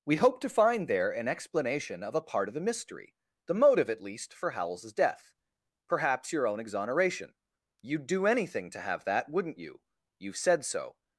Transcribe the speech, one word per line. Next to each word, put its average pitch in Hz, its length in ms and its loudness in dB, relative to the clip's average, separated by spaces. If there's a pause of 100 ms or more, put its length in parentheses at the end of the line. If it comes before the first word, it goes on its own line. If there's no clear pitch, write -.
We 147 120 2
hope 247 260 4
to 269 80 -4
find 220 380 4
there 98 240 2
an 117 160 -4
explanation 131 720 -4
of 101 140 -8
a 160 60 2
part 101 260 -2
of 104 60 -8
the 151 80 -6
mystery 214 520 -6 (340)
the 170 60 0
motive, 214 360 6
at 113 120 -4
least, 101 320 -10
for 170 180 -6
Howells's 90 420 -6
death; - 400 0 (540)
perhaps 147 440 0
your 143 160 0
own 104 120 0
exoneration. 113 760 -2 (480)
You'd 139 260 -6
do 190 180 0
anything 196 460 0
to - 80 -12
have 92 260 -4
that, 110 240 0
wouldn't 160 300 -4
you? 80 240 -14 (360)
You've 98 200 -10
said 170 260 2
so." 67 320 -6 (240)